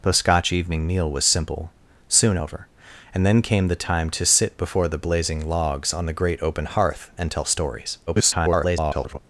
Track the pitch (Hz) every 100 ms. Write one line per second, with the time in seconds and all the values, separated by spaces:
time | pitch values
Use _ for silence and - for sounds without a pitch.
0 | 95 92 - 87 - 87 87 80 80 92
1 | 80 69 - 87 80 71 82 _ - -
2 | _ - 117 90 76 - - _ - -
3 | - 95 92 113 - 104 92 87 - 85
4 | 80 - 90 - 113 - 87 95 85 80
5 | 82 85 80 80 78 82 78 71 - 78
6 | 85 78 90 80 80 80 76 - 90 -
7 | - - 82 78 - - 76 55 - -
8 | - 101 - - 82 87 80 87 76 69
9 | 64 -